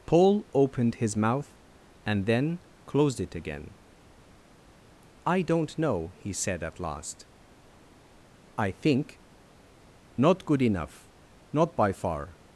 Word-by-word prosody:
Paul 195 +5 +6
opened 135 -4 +3
his 115 -3 -1
mouth 115 +7 0 0.5
and 105 -2 0
then 145 - +1 0.3
closed 140 -4 +2
it 95 - -6
again. 75 -2 -10 1.5
"I 175 +4 +3
don't 165 -2 0
know," 120 - -1
he 100 - -9
said 90 -2 -2
at 80 - -8
last. - - -8 1.3
"I - - 0
think" - - 0 1.0
"Not 175 +9 +5
good 145 -4 +2
enough. 105 -8 -1 0.4
Not 165 +3 +2
by 105 -4 +4
far." 75 -5 -6
120 Hz, 115 wpm, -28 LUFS, 95-155 Hz, 1.5 s, Paul